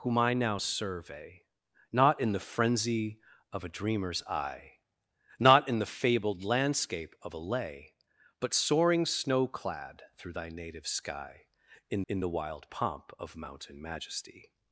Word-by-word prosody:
whom 120 -1 0
I 120 +1 +5
now 120 -5 +1
survey, 95 -3 -5 0.5
Not 135 +5 +6
in 110 - +1
the 95 - -2
frenzy 115 -1 0 0.3
of - - -7
a - - -6
dreamer's 100 -4 -2
eye, - - -6 0.6
Not 130 +4 +9
in 115 -4 0
the 105 - -1
fabled 105 -7 0
landscape 120 - 0
of - - -11
a - - -8
lay, 70 -1 -6 0.4
But - - -3
soaring 170 +2 +5
snow 130 -5 +2
clad 125 - -9
through 90 - -12
thy 85 -1 -8
native 80 -1 -11
sky, - - -6 0.4
In 100 - -2
In 100 - -3
the 90 -1 -2
wild 80 -3 -6
pomp - - -4
of - - -12
mountain 70 0 -13
majesty! 80 0 -9
110 Hz, 145 wpm, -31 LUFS, 90-125 Hz, 0.6 s, Not